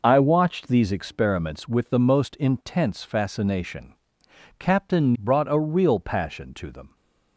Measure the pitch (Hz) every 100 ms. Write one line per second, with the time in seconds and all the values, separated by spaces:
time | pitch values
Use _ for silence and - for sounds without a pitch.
0 | 117 139 139 170 180 - - 123 101 95
1 | - - 107 92 80 78 - 117 117 123
2 | 123 139 131 - 131 127 - - 139 -
3 | - 110 101 - 101 98 85 - 62 _
4 | _ _ _ - - _ - 196 _ 175
5 | 139 117 101 139 143 151 156 170 180 104
6 | - 104 78 - 65 - 78 65 69 _
7 | _ _ _